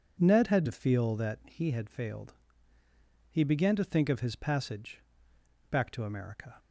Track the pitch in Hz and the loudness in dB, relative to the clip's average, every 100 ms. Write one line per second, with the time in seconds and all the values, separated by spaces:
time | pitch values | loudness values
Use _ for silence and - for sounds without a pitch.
0 | _ - 175 214 247 202 147 - 131 123 | _ 2 6 6 4 2 0 -2 2 2
1 | 113 107 110 110 - - 165 117 110 - | 2 -2 -4 -6 -16 -6 -4 -4 -6 -8
2 | 113 107 107 _ _ _ _ _ _ _ | -8 -8 -14 _ _ _ _ _ _ _
3 | _ _ _ 160 143 147 190 208 190 165 | _ _ _ -2 2 2 2 2 0 0
4 | 147 127 120 - - 143 - 101 107 - | 2 0 -2 -4 -4 -4 -4 -12 -12 -20
5 | _ _ _ _ _ _ _ 143 120 - | _ _ _ _ _ _ _ -2 -2 -6
6 | 107 104 92 101 127 - _ | -6 -8 -10 -14 -18 -20 _